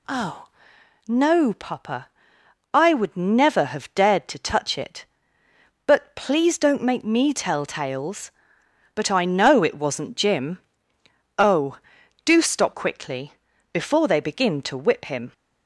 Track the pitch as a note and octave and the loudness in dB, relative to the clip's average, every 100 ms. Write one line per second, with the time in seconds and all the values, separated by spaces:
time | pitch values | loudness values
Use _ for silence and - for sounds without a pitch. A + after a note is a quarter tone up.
0 | - C4+ F#3 - - _ _ _ _ _ | -8 -6 -6 -10 -20 _ _ _ _ _
1 | - A#3+ C#4+ E4+ C4+ F#3 - D#3+ - B2+ | -4 0 2 4 2 -2 -10 -12 -10 -10
2 | - _ _ _ _ _ _ C#4 E4+ D4 | -12 _ _ _ _ _ _ 4 4 4
3 | G3+ F3+ F3+ A#3 D4 F#3+ C#3 C#3 - - | -2 -2 0 4 4 2 0 -4 -6 2
4 | G3+ F#3+ - C3+ - - - - - - | 4 2 -2 -12 -4 -4 -2 -8 -8 -14
5 | - _ _ _ _ _ _ _ - D4 | -20 _ _ _ _ _ _ _ 2 2
6 | _ - - D4+ E4+ - D4 C#4 B3 B3 | _ -14 -2 2 2 2 0 2 -2 -2
7 | G#3+ A3+ D4 C4 F#3 D3 C#3+ D#3+ C#3 C3+ | -2 0 0 -2 -4 -4 -4 -6 -6 -6
8 | D3+ G#3 - _ _ _ _ _ _ - | -8 -12 -16 _ _ _ _ _ _ -6
9 | G#3+ F#3+ F3+ F3+ A#3 C#4 D#3+ D3 D3 C3 | -2 0 0 4 6 6 2 0 -4 -4
10 | D3+ - G3+ E3+ C3+ F3+ _ _ _ _ | -8 -4 -2 0 -4 -10 _ _ _ _
11 | _ _ _ - G#3 E3+ C#3 - _ _ | _ _ _ 0 2 2 -2 -10 _ _
12 | _ _ - E4+ - - G3 - - - | _ _ 2 2 2 0 -2 -2 -6 -6
13 | - B2+ C#3+ _ _ _ _ F3 - D4+ | -10 -10 -10 _ _ _ _ -6 0 0
14 | D#4+ D#3 D3 - B3 D3 - C3 C#3+ - | 2 0 0 -2 -2 -2 -6 -4 -2 -2
15 | - C3 B2 _ _ _ | -4 -8 -10 _ _ _